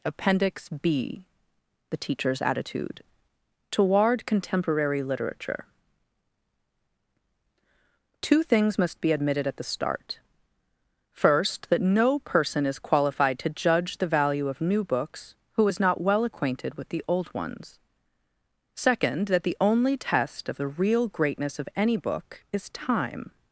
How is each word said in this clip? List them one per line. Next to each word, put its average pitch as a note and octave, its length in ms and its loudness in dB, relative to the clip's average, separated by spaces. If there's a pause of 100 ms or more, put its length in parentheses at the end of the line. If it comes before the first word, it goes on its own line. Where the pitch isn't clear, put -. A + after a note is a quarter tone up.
APPENDIX F#3+ 640 0 (120)
B D#3 440 0 (640)
THE D#3 60 -4
TEACHER'S C3 440 -2
ATTITUDE - 600 -2 (680)
TOWARD G#3 560 4
CONTEMPORARY D3+ 800 0
LITERATURE - 640 -4 (2500)
Two D4+ 220 2
things G#3+ 380 0
must F3+ 200 -4
be D#3+ 120 -2
admitted C#3+ 340 -2
at C3+ 120 -6
the - 60 -10
start - 560 -6 (920)
first, - 580 0
that E3+ 140 2
no A3 340 2
person D3+ 480 0
is C#3 140 -2
qualified C#3+ 580 2
to - 120 -4
judge E3+ 500 0
the F3+ 80 0
value C#3+ 400 2
of C3+ 120 -4
new G3+ 240 2
books - 520 -4 (160)
who A3 160 4
is G3 160 0
not F#3 180 2
well G3+ 240 2
acquainted C3+ 520 -4
with C#3 140 -10
the E3 200 -4
old F3+ 240 0
ones; - 480 -8 (960)
second, F3+ 520 2
that F3+ 160 2
the - 160 -2
only A#3+ 380 2
test - 520 -2
of B2+ 100 -6
the C#3+ 100 -4
real G#3 400 0
greatness C#3+ 500 -2
of C#3 180 -8
any A3 220 0
book - 540 -6
is - 180 -6
Time. - 600 -4 (200)